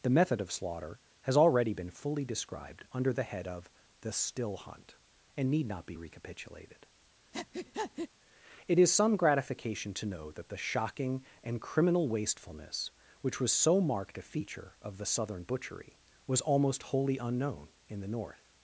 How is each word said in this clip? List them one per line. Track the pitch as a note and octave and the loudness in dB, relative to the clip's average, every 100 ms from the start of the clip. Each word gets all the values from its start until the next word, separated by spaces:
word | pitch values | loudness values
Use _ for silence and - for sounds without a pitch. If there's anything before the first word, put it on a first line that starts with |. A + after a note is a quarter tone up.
The | B2+ | 4
method | C3+ F3+ G#2+ | 4 4 2
of | F#2+ | -2
slaughter | - F#2 E2 D#2+ - _ _ | -4 -4 -4 -8 -12 _ _
has | - C3+ | 2 8
already | E3 B2 A#2 | 8 6 2
been | F#2+ F2+ | 0 -6
fully | - C#3+ D3+ | -6 -4 -4
described | B2+ A2 - D2+ C#2+ - - | -4 -6 -6 -10 -12 -16 -8
under | B2+ C3 | 0 0
the | B2 B2 | 0 -4
head | G2 F2+ | -6 -6
of | F2+ - _ _ _ | -8 -12 _ _ _
"the | A2 | -6
still | - - - A2+ F#2+ | -4 -4 -2 -4 -6
hunt," | - D#2 - - _ _ _ - | -10 -16 -20 -20 _ _ _ -2
and | C3 | 0
need | D#3 B2 | 2 0
not | F#2 - | -6 -8
be | D#2+ | -12
recapitulated. | E2 - - E2+ - E2 E2 - - _ _ _ _ - - F4 - - G#4+ - E4 _ _ - - - - | -12 -14 -14 -14 -14 -16 -18 -20 -20 _ _ _ _ -12 -10 -12 -10 -6 -6 -6 -10 _ _ -20 -20 -18 2
It | F3 | 6
is | E3+ | 6
some | - G#3+ G#3+ | 6 4 6
gratification | E3 C#3+ - C3+ A#2 G#2+ G#2 | 4 4 0 -6 -4 -4 -6
to | F#2+ | -4
know | G#2+ F2 D#2 | -4 -4 -8
that | D2+ - | -10 -10
the | F#2+ | -8
shocking | - B2 A2+ - B2+ C3 - - | -2 -2 -2 -2 -2 -2 -6 -12
and | A#2 A#2 | -6 -6
criminal | - - F3 F3 D3 | 0 4 4 4 2
wastefulness | A2 G#2+ - - D#2 D#2 - - _ - - | 0 0 -4 -8 -14 -10 -8 -8 _ -20 -4
which | C3+ - | -4 0
was | B2 | 2
so | - D#3+ F#3+ | 4 6 6
marked | E3+ G#2+ G2 - | 4 0 -4 -10
a | - | -6
feature | E2+ - - F2+ - | -6 -6 -10 -14 -12
of | G#2+ F#2+ | -10 -6
the | G#2 | -2
southern | - A2 F#2 | -2 -2 -6
butchery | F2 B2+ - F2 - - _ _ - | -4 -6 -6 -12 -14 -20 _ _ 0
was | B2+ | 0
almost | - C#3+ C#3 C3 | 4 4 4 0
wholly | - C3+ C3+ C3+ | -2 0 0 -2
unknown | A#2+ B2 C3 F2 C#2+ _ _ | -2 0 -2 -4 -12 _ _
in | G#2 | -8
the | G2 | -4
north. | A#2 F2 - _ _ | -4 -6 -10 _ _